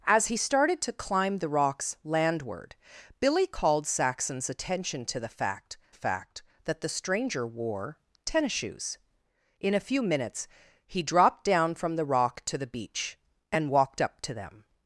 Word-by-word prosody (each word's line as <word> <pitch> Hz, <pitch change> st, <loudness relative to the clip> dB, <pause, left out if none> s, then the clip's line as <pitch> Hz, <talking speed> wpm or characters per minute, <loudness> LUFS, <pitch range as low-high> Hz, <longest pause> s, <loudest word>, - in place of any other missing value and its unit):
As 215 Hz, +1 st, +7 dB
he 230 Hz, +1 st, -1 dB
started 285 Hz, +9 st, +4 dB
to 240 Hz, -, -1 dB
climb 195 Hz, -1 st, 0 dB
the 165 Hz, -4 st, -3 dB
rocks 140 Hz, -2 st, +1 dB
landward 160 Hz, -6 st, -1 dB, 0.4 s
Billy 310 Hz, +9 st, +4 dB
called 155 Hz, -, +2 dB
Saxon's 130 Hz, -1 st, 0 dB
attention 165 Hz, 0 st, -4 dB
to 130 Hz, -, -2 dB
the 115 Hz, -2 st, -7 dB
fact 95 Hz, -3 st, -5 dB, 0.2 s
fact -, -, -5 dB, 0.2 s
that 160 Hz, 0 st, -3 dB
the 160 Hz, -, -3 dB
stranger 190 Hz, -, -1 dB
wore 115 Hz, +2 st, -6 dB, 0.3 s
tennis 310 Hz, -7 st, +2 dB
shoes. -, -, -4 dB, 0.6 s
In 195 Hz, +1 st, +2 dB
a 200 Hz, -, 0 dB
few 270 Hz, 0 st, +1 dB
minutes 145 Hz, -, -1 dB, 0.4 s
he 185 Hz, -2 st, -3 dB
dropped 175 Hz, +4 st, +5 dB
down 170 Hz, -4 st, +4 dB
from 165 Hz, -1 st, -3 dB
the 160 Hz, -1 st, 0 dB
rock 125 Hz, -3 st, +2 dB
to 155 Hz, -, -1 dB
the 140 Hz, -2 st, -6 dB
beach 120 Hz, -4 st, -5 dB, 0.3 s
and 155 Hz, -3 st, +1 dB
walked 135 Hz, -1 st, +4 dB
up -, -, -1 dB
to -, -, -5 dB
them. -, -, -13 dB
160 Hz, 160 wpm, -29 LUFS, 135-195 Hz, 0.6 s, As